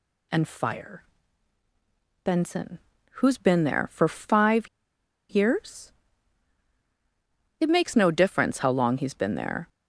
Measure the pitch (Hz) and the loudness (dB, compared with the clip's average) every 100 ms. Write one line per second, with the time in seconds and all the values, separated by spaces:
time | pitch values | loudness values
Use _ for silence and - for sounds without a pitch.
0 | _ _ _ 165 156 - 120 - - 170 | _ _ _ -2 -2 -4 -6 -6 -14 -20
1 | _ _ _ _ _ _ _ _ _ _ | _ _ _ _ _ _ _ _ _ _
2 | _ _ - 175 175 180 - 175 _ _ | _ _ -2 -2 -2 -6 -12 -16 _ _
3 | _ - 262 254 - 175 147 - - - | _ 0 0 2 2 2 2 0 -4 0
4 | 160 - - 214 214 226 - _ _ _ | 0 0 0 2 4 2 -2 _ _ _
5 | _ _ _ 202 208 370 - - - _ | _ _ _ 0 0 0 -6 -20 -20 _
6 | _ _ _ _ _ _ _ _ _ _ | _ _ _ _ _ _ _ _ _ _
7 | _ _ _ _ _ _ 311 349 339 233 | _ _ _ _ _ _ 0 0 2 2
8 | 185 156 185 - 110 - 131 131 120 131 | 2 2 0 2 -2 0 -2 0 0 0
9 | 131 - 98 78 - 50 170 _ | -4 -4 -4 -4 -6 -8 -10 _